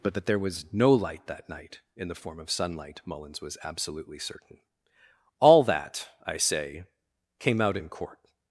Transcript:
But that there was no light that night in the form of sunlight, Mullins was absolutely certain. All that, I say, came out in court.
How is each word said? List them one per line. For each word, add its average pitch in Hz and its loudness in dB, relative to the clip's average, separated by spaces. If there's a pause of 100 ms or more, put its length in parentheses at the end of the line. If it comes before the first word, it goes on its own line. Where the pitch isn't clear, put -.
But 98 -2
that 101 -4
there 104 2
was 87 -4
no 123 6
light 95 0
that - -10
night 80 -14 (140)
in 95 -8
the 85 -6
form 80 -12
of 80 -14
sunlight, 80 -4
Mullins 76 -10
was 76 -10
absolutely 78 -8
certain. - -14 (800)
All 151 10
that, 76 -2 (160)
I 82 -4
say, 78 -2 (540)
came 113 2
out 101 2
in 82 -8
court. - -12 (320)